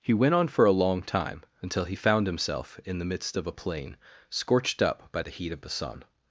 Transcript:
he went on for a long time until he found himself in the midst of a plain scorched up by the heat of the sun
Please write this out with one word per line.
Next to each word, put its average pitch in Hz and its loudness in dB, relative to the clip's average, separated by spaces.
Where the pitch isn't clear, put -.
he 120 2
went 131 4
on 175 4
for - 6
a 101 8
long 92 2
time - -4
until 90 -4
he 92 -6
found 107 4
himself 82 -4
in 92 -6
the 87 -4
midst 90 -6
of 87 -4
a 85 -4
plain 80 -8
scorched - 0
up - 0
by 82 -4
the 80 -8
heat 82 -8
of 76 -10
the - -16
sun - -8